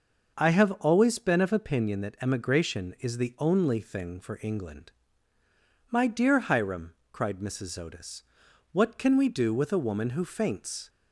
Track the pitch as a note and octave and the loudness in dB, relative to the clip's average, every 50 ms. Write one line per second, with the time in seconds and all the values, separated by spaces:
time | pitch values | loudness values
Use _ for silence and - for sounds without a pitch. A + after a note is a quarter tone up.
0 | _ _ _ _ _ _ _ - D3+ D#3+ E3 F#3+ G#3+ G3 G3 - - D3+ E3 F#3+ | _ _ _ _ _ _ _ 0 2 4 6 6 6 4 4 0 4 4 6 6
1 | A3+ A#3+ A3+ - _ F#3+ F3 F3 F#3+ F#3 A3 G#3 - - D3+ B2 A2 G#2 G2+ G2 | 6 4 2 0 _ 2 4 4 4 2 2 -2 0 0 0 0 0 0 -2 -4
2 | G2+ G#2 - _ B2+ B2+ C3+ A#2+ - B2+ C3 D#3+ E3+ - - G#2+ F2+ F2+ - _ | -6 -8 -8 _ -2 -2 -2 0 0 2 2 2 2 0 -4 -6 -8 -8 -10 _
3 | - B2 A#2 A#2+ B2 B2 - - C#3+ D#3+ F#3 G3 F3+ C#3+ A#2 A2 G2 - - G2+ | -8 -6 -4 -4 -4 -6 -4 -2 0 2 2 2 2 2 0 -2 -4 -8 -10 -8
4 | F2+ F2 F2+ F2+ - - A2 - - G#2+ G#2+ G#2+ F#2 D#2+ D2 D2 D#2 - _ _ | -8 -8 -10 -12 -10 -12 -12 -8 -6 -6 -6 -6 -8 -10 -14 -18 -20 -20 _ _
5 | _ _ _ _ _ _ _ _ _ _ _ _ _ _ _ _ _ _ - A#3+ | _ _ _ _ _ _ _ _ _ _ _ _ _ _ _ _ _ _ 0 0
6 | B3+ B3 G#3 - A#3+ C4 C#4+ C4 - - D3+ A#2+ G#2 F#2+ F#2 F2 E2 E2+ _ _ | 0 0 0 2 2 4 4 2 4 2 2 2 2 -2 -4 -8 -10 -14 _ _
7 | _ _ - - B2+ G#2 G2+ F#2 G2+ G2+ - - G#2 F2 - F#2 E2+ D#2+ - E2 | _ _ -8 -6 -4 -4 -4 -6 -6 -8 -8 -8 -10 -10 -10 -10 -12 -12 -14 -16
8 | - - - - _ _ _ _ _ _ _ _ _ _ - E3+ A3 A3+ - - | -18 -18 -18 -18 _ _ _ _ _ _ _ _ _ _ 0 0 0 0 -2 -2
9 | - C4+ C4+ C4+ C#4 B3 - - A#2+ A2 A2 B2 D3 - G3+ F#3 C3+ A2+ G#2 G#2 | 0 2 2 4 2 0 0 0 0 0 2 0 -2 0 -2 -2 -2 -2 -2 -2
10 | A2 B2 B2 D#3+ F3+ - - - A3 F3 G#2 F2 - - - - - - _ _ | -4 -4 -4 -6 -6 -6 -4 -4 -2 -2 -4 -6 -8 -12 -12 -12 -14 -16 _ _
11 | _ _ | _ _